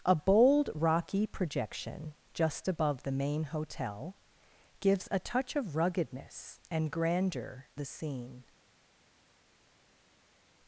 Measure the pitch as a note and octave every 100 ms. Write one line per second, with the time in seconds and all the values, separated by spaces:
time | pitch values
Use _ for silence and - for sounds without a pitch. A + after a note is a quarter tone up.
0 | - E3+ - G#3 B3+ D4 C#4+ D3+ D#3+ E3
1 | - G3+ G#3+ - E3 C#3 G#2+ - - -
2 | D3+ - _ - D#3+ - - E3+ D3+ C3+
3 | C#3 C3+ C#3 D3+ D#3 D#3 D#3 - A#2+ G#2
4 | D3+ - _ _ _ _ _ _ G3 G3
5 | - F#3+ - B3 C4+ D4 G#3+ D3 F3+ F3+
6 | D3+ C3 - - - - - D#3+ D#3 E3
7 | E3 F3 F#3+ C#3 A2 A#2+ - - C#3+ -
8 | D#3 C3 A#2+ B2+ - _ _ _ _ _
9 | _ _ _ _ _ _ _ _ _ _
10 | _ _ _ _ _ _